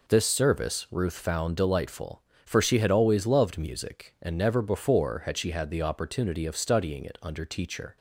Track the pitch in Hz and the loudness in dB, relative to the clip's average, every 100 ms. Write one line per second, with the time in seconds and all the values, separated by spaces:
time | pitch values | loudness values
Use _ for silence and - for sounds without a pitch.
0 | _ 110 - - 135 82 57 - - - | _ 4 4 2 2 2 -2 -6 -6 -2
1 | 90 - - 85 82 85 95 92 71 - | -2 -2 -4 -2 -2 0 2 2 -2 -8
2 | 50 - _ _ - 113 - 117 107 101 | -12 -12 _ _ 2 2 4 2 4 4
3 | 113 107 101 139 104 82 73 62 - - | 4 2 4 4 2 0 -6 -6 -10 -14
4 | - _ 87 82 107 120 104 98 - 113 | -20 _ -6 0 2 0 0 -2 4 2
5 | 71 57 - 76 90 80 76 82 78 78 | 2 -4 -6 -6 -4 -4 -4 -2 -2 -4
6 | 82 - 110 80 80 - - 117 85 71 | -6 -2 -2 -2 -4 -4 2 2 2 -8
7 | - - 82 78 82 - 87 - 76 _ | -12 -12 -10 -8 -8 -6 -6 -8 -12 _